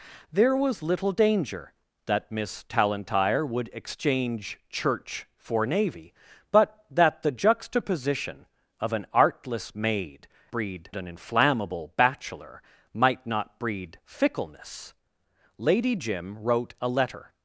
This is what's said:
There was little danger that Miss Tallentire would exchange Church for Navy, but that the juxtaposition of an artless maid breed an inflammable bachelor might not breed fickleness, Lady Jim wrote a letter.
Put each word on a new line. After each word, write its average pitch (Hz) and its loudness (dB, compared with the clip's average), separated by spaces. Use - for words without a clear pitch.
There 240 4
was 269 0
little 180 0
danger 180 0
that 107 0
Miss 107 -6
Tallentire 104 2
would 120 -4
exchange 120 -4
Church - -4
for 110 0
Navy, 127 -4
but - 4
that 156 4
the 151 2
juxtaposition 143 -2
of 113 -2
an 107 -4
artless 123 2
maid 101 -4
breed 98 -6
an 92 -6
inflammable 95 0
bachelor 123 0
might 127 2
not 110 -4
breed 98 -6
fickleness, - -6
Lady 214 0
Jim 104 -6
wrote 120 -2
a 123 -2
letter. 123 -2